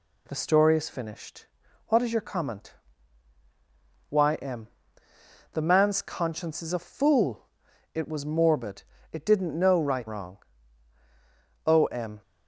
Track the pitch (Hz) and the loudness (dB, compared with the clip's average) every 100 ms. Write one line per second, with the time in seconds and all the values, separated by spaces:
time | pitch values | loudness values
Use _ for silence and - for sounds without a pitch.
0 | _ _ - 139 - 156 156 160 - - | _ _ -12 -10 2 4 4 2 -2 -10
1 | 110 107 - - _ _ _ _ _ 233 | -10 -12 -16 -20 _ _ _ _ _ 0
2 | 240 226 220 185 143 101 - _ _ _ | 2 -4 -4 -6 -4 -8 -14 _ _ _
3 | _ _ _ _ _ _ _ _ _ _ | _ _ _ _ _ _ _ _ _ _
4 | _ 147 147 151 135 120 110 _ _ _ | _ 2 2 0 -6 -8 -12 _ _ _
5 | _ _ - - _ - 156 185 208 196 | _ _ -20 -20 _ -4 2 4 4 0
6 | - - 165 160 165 - 160 175 - - | -8 -4 -4 -4 -8 -8 -6 -6 -6 0
7 | 294 277 156 107 _ _ _ _ _ 156 | 2 4 2 -4 _ _ _ _ _ -8
8 | 151 151 143 160 165 147 113 98 _ - | -4 -6 -2 2 2 2 -4 -12 _ -20
9 | - 156 - 208 180 147 185 180 143 131 | -12 -8 2 2 2 0 2 4 2 -2
10 | 110 107 90 98 _ _ _ _ _ _ | -4 -8 -8 -14 _ _ _ _ _ _
11 | _ _ _ _ _ _ - 160 151 120 | _ _ _ _ _ _ 2 4 2 -2
12 | 110 107 _ _ | -8 -10 _ _